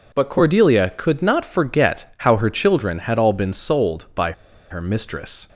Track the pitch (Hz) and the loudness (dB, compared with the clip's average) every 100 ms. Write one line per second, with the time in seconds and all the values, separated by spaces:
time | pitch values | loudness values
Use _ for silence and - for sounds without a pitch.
0 | _ - - - 160 196 190 110 92 - | _ -4 -2 2 2 4 4 4 2 -2
1 | - 147 190 - - - 135 147 113 - | -2 0 0 -2 -2 -4 -2 2 0 -2
2 | - - 127 110 110 - 196 175 104 85 | -14 -2 2 2 0 0 0 2 -2 -4
3 | - 113 110 98 95 95 - 147 110 82 | -2 2 2 2 -4 -4 -2 0 0 -2
4 | - - 85 85 _ - _ 87 87 110 | -10 -4 -4 -6 _ -20 _ -10 -4 -4
5 | - 76 - - - | -4 -8 -8 -10 -10